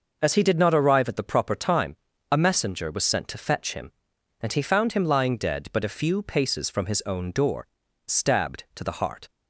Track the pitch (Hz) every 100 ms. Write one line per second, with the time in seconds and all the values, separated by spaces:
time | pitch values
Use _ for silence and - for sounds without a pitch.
0 | _ _ 151 - 190 165 175 160 143 135
1 | 120 101 101 127 - 104 - 170 80 71
2 | _ _ _ 147 180 - 104 90 80 87
3 | - 98 - - - 147 - - 64 _
4 | _ _ _ _ 113 147 139 190 226 208
5 | 170 139 131 120 90 71 73 110 104 -
6 | 156 196 - 151 131 - - - 95 104
7 | - 92 90 131 139 65 - _ _ _
8 | - - - 113 76 67 - - 85 -
9 | 90 57 - _